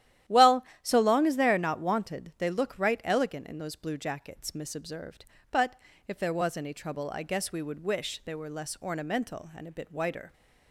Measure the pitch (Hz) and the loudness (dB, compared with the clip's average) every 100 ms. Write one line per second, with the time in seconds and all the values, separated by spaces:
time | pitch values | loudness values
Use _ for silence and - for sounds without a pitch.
0 | _ _ _ 226 254 254 - - - 240 | _ _ _ 8 10 8 -2 -14 2 4
1 | 214 247 311 262 254 196 170 156 170 220 | 6 6 4 4 4 4 2 0 0 0
2 | 196 151 123 _ 175 185 269 - 202 233 | -2 -10 -12 _ -2 0 -4 0 0 0
3 | 170 220 254 143 - 151 151 - 160 147 | 2 2 2 -4 -10 -10 -8 -8 -6 -4
4 | 156 143 - - - 151 151 - 165 160 | -6 -6 -10 -12 -10 -8 -8 -10 -10 -12
5 | 165 - - - _ 247 254 - - - | -12 -16 -20 -20 _ 2 2 -2 -20 -18
6 | - 190 175 165 170 165 147 151 165 147 | -12 -4 -2 0 0 -2 -8 -8 -8 -6
7 | 143 - 156 190 - 165 151 147 175 202 | -6 -6 -4 -4 -2 -6 -6 -6 -2 -2
8 | - - - 156 156 151 151 - 180 165 | -4 -10 -8 -8 -8 -8 -8 -8 -6 -4
9 | 151 226 240 - 160 160 160 160 147 151 | -2 -2 -2 -10 -12 -16 -14 -12 -10 -4
10 | 170 - - _ _ _ _ | -4 -4 -14 _ _ _ _